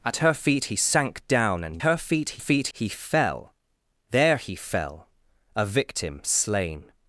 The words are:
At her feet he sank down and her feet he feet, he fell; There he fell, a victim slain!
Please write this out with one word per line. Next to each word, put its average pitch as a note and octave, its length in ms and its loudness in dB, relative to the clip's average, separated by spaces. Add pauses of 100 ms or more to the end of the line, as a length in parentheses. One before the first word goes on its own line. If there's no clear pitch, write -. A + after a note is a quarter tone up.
At - 140 -2
her D#3+ 160 4
feet C#3 320 0
he A2+ 100 -6
sank - 520 0
down G#2+ 360 2
and D#2+ 200 -8
her D#3+ 180 2
feet - 440 -2
he - 20 -14
feet, C#3 360 0
he A2+ 160 -4
fell; G2 680 -2 (560)
There C#3+ 280 4
he F#2+ 180 -8
fell, D#2 500 -6 (480)
a G#2+ 100 0
victim G2 600 -2
slain! F2 680 -2 (180)